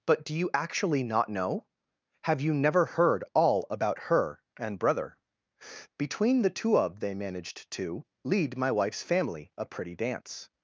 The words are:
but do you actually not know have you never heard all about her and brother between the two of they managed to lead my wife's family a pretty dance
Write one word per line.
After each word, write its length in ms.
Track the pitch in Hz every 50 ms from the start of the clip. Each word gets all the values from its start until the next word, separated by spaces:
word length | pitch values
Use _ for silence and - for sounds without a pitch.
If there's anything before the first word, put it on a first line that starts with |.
| _
but 180 | - 156 - 151
do 80 | - 151
you 160 | 160 180 175 -
actually 500 | 139 160 170 - - - 175 151 135 127
not 260 | 113 110 110 - -
know 360 | 104 95 92 95 143 226 _ _ _ _ _ _ _ _ _ _ _ _
have 200 | - 165 160 131
you 120 | 143 156 151
never 320 | 143 139 151 147 185 165
heard 380 | - - - 175 160 113 92 92 - _
all 320 | 151 170 147 110 95 - -
about 300 | 107 104 110 104 - - -
her 380 | - 170 151 95 76 73 _ _ _ _
and 220 | - 120 110 101 90
brother 380 | 110 131 151 104 73 - - _ _ _ _ _ _ _ _ _ - - - - - _ _
between 440 | - 143 143 - - 208 240 262 254
the 80 | 214 185
two 280 | - - - 226 220
of 220 | 139 98 87 - -
they 140 | 107 101 98
managed 560 | 98 101 98 92 92 90 - - - - _
to 340 | - - 95 85 85 117 - _ _ _ _
lead 340 | 127 185 208 160 123 120
my 140 | 127 131 135
wife's 300 | 117 104 98 107 - -
family 500 | - - 170 185 170 113 85 78 76 _ _
a 80 | - 110
pretty 300 | - - - 90 85 87
dance 540 | 87 110 127 117 - _ - - - - _ _ _